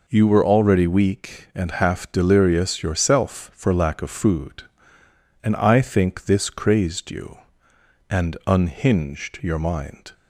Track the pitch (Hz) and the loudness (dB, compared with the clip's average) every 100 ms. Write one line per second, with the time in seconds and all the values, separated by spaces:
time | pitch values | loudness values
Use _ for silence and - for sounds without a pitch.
0 | _ 110 107 104 - 107 104 92 87 95 | _ 2 4 4 4 4 4 4 4 2
1 | 98 98 - - - - 87 - 90 90 | 0 -2 -12 -20 -14 -8 -8 -2 -2 -2
2 | - 92 90 101 92 85 92 - 85 78 | -6 -2 2 4 4 2 -2 -6 -6 -4
3 | - 139 - - - _ - 90 80 76 | 0 0 0 -10 -20 _ -2 0 0 -4
4 | 87 - 110 82 69 - - _ _ _ | -10 -2 0 0 -6 -18 -20 _ _ _
5 | _ _ _ _ 113 107 107 123 131 104 | _ _ _ _ -4 0 2 2 2 0
6 | 92 - - 98 - - 110 110 87 85 | 0 -2 -2 -2 -2 -4 0 2 0 -6
7 | - - - - _ _ _ _ _ _ | -12 -14 -14 -18 _ _ _ _ _ _
8 | _ 98 85 - - 95 87 - 135 98 | _ -2 -2 -4 0 2 0 0 2 2
9 | 71 71 - - 85 80 80 82 71 - | -2 -10 -14 -8 -6 -2 -2 -4 -8 -14
10 | - _ | -20 _